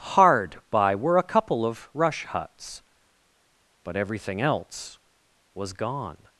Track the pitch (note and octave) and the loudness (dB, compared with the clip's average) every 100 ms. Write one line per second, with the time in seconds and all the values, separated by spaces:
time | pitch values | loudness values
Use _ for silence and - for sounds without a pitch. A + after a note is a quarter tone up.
0 | - - F#3 C3 F2+ - _ A2 G2 G2 | 0 6 6 6 0 -12 _ 2 2 2
1 | C#3+ F3+ - A3+ - C3 A2+ A#2 - C#3 | 2 0 2 0 2 -2 -2 -4 -12 -2
2 | D#3+ - - F2+ D#2 _ - - _ _ | -2 -2 -6 -6 -8 _ -18 -18 _ _
3 | _ _ _ _ _ _ _ _ F2+ F2+ | _ _ _ _ _ _ _ _ -10 -6
4 | G2+ A2 - F#2+ C#3+ G#2+ E2+ - - - | -6 -6 -8 -2 -2 -2 -6 -16 -18 -20
5 | _ _ _ _ _ F#2 G2 F#2+ A2+ C#3 | _ _ _ _ _ -12 -10 -6 -8 -6
6 | G2+ D2+ _ | -10 -16 _